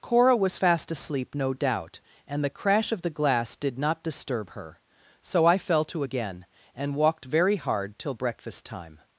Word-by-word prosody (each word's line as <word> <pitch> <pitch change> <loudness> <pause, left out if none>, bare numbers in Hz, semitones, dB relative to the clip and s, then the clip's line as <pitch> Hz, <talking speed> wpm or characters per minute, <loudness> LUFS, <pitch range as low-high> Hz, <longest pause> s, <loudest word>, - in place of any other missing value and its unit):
Cora 245 +1 +6
was 190 -4 +1
fast 170 -3 +2
asleep 140 -3 -5
no 135 -2 -1
doubt, 130 - -2 0.3
and 145 +1 -3
the 140 - +1
crash 205 +9 +1
of 220 -6 -2
the 175 - -1
glass 135 -7 0
did 135 -3 -4
not 155 +3 0
disturb 125 - -5
her; 80 -1 -13 0.4
so 165 -2 +2
I 170 +2 +7
fell 170 -6 +2
to 155 -1 -4
again, 110 -10 -4 0.3
and 140 +2 -4
walked 155 0 +2
very 175 +9 +3
hard 105 - -3
till 140 -3 -4
breakfast 120 0 -6
time. 80 -2 -12
145 Hz, 185 wpm, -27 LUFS, 125-170 Hz, 0.4 s, I